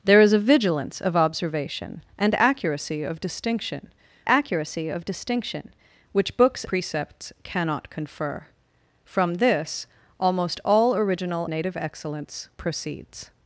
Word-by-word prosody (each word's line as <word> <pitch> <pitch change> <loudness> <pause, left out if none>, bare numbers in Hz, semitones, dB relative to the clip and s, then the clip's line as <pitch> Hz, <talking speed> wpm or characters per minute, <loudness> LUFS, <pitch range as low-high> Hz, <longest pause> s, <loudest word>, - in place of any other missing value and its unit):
There 200 +1 +10
is 210 0 +8
a 215 - +7
vigilance 205 - +3
of 185 -2 -1
observation 160 -1 -1 0.2
and 210 +1 +2
accuracy 160 - +1
of 160 +3 -6
distinction 215 +5 -4 0.4
accuracy 165 - +1
of 170 +3 -6
distinction 235 +5 -5 0.4
which 200 -2 0
books 250 +1 +4
precepts 170 -5 -4
cannot 165 -5 -3
confer; 150 -1 -7 0.6
from 175 -2 0
this 160 -10 +1 0.3
almost 185 -2 +1
all 225 +5 +5
original 180 -4 -1
native 165 +3 -4
excellence 150 -2 -7
proceeds. - - -7
180 Hz, 115 wpm, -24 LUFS, 160-210 Hz, 0.6 s, There